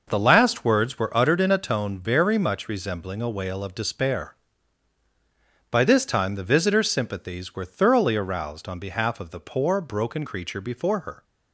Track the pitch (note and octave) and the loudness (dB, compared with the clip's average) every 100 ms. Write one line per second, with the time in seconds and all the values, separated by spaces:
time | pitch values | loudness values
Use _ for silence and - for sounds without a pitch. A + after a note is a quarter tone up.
0 | _ G#2 A2 F3 A#3+ - A#2+ G#2+ A#2+ - | _ 2 6 6 6 2 2 2 2 -2
1 | A2 A#2 B2+ E3+ F#3+ G3 - A2 G#2 F#2+ | 0 2 2 2 2 0 0 -2 -2 -4
2 | F#2 C3 F#3 A3 D3 G2 - G2+ G2 F2 | 0 2 2 2 0 -2 -6 -6 -4 -6
3 | F#2 G2+ A#2+ G2+ F#2 F#2+ G2 F#2 G#2+ - | -6 -6 -4 -4 -4 -4 -6 -6 -8 -2
4 | C3+ A2+ D2+ _ _ _ _ _ _ _ | -2 -2 -6 _ _ _ _ _ _ _
5 | _ _ _ _ _ _ _ A#2 C3 C4 | _ _ _ _ _ _ _ 2 4 4
6 | - A2 F#2+ G2 F#2 D3 F#3+ G#3 G#3+ - | 4 0 0 -4 2 2 4 0 0 -2
7 | A#2 F#2 - F2+ F#2 - F#2 - G#3 B3+ | -4 -8 -8 -10 -10 -10 -10 2 4 4
8 | D#3 G#2+ F#2+ F2+ D2+ D#2 - F2+ F#2+ A2 | 4 0 -2 -4 -4 -8 -10 -8 -6 -2
9 | A2+ - E2+ E2+ - C3 D3 G3 D3+ G#2 | -2 -4 -12 -12 -6 -2 0 -2 -4 -4
10 | A#2 D3+ D3+ F#2+ F2 G2+ A2 B2 F3 G#3 | -2 -4 -6 -8 -8 -8 -8 -4 -2 -2
11 | E2+ - _ _ _ | -6 -14 _ _ _